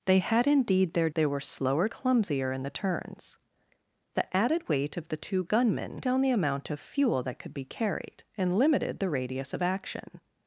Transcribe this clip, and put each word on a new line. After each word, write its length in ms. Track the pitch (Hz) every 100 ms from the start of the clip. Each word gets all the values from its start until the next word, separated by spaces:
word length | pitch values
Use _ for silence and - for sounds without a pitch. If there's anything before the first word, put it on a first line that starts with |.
They 140 | - 190
had 280 | - 220 262
indeed 460 | 294 240 185 180
their. 160 | 170 165
They 100 | 156
were 160 | 151 139
slower 480 | - - 135 139 214
clumsier 640 | - 254 247 202 139 131
in 100 | 131
the 60 | 139
turns. 680 | - 190 175 - - - - _ _ _ _ _ _ _
The 240 | - - 185
added 320 | 233 330 -
weight 280 | 139 143 -
of 120 | 151
the 80 | 156
two 260 | - 190
gunmen 560 | 175 220 247 139 - -
down 200 | 254 262
the 100 | 269
amount 380 | 240 151 139 -
of 100 | 151
fuel 420 | - - 277 135
that 180 | 127 -
could 140 | -
be 100 | 143
carried 600 | 131 - 220 160 - - _ -
and 220 | 180 185
limited 420 | 294 302 101 -
the 100 | 190
radius 440 | 139 127 131 135
of 80 | -
action. 580 | 180 190 - - - - _ _